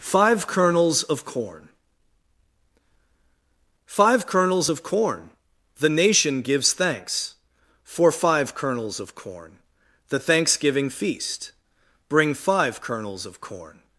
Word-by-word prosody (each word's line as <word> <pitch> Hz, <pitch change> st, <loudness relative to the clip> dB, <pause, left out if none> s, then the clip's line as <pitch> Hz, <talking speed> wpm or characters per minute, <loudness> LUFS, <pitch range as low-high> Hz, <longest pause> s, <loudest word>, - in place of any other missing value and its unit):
Five 210 Hz, +4 st, +3 dB
Kernels 170 Hz, -3 st, +3 dB
of -, -, -5 dB
Corn! -, -, -10 dB, 2.2 s
Five 230 Hz, +4 st, +3 dB
Kernels 185 Hz, -2 st, +1 dB
of 160 Hz, -4 st, -3 dB
Corn! -, -, -3 dB, 0.5 s
The 155 Hz, +3 st, +2 dB
nation 160 Hz, -4 st, +4 dB
gives 135 Hz, +2 st, +2 dB
thanks 180 Hz, -8 st, -3 dB, 0.5 s
for 170 Hz, 0 st, +3 dB
Five 160 Hz, -4 st, 0 dB
Kernels 120 Hz, -, -5 dB
of -, -, -13 dB
Corn! 85 Hz, -2 st, -17 dB, 0.5 s
the 140 Hz, -, -2 dB
Thanksgiving 145 Hz, -2 st, +2 dB
Feast 135 Hz, +1 st, -6 dB, 0.6 s
bring 150 Hz, 0 st, +3 dB
Five 190 Hz, +7 st, -1 dB
Kernels 105 Hz, -6 st, -8 dB
of -, -, -18 dB
Corn! -, -, -16 dB
155 Hz, 105 wpm, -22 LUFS, 135-180 Hz, 2.2 s, nation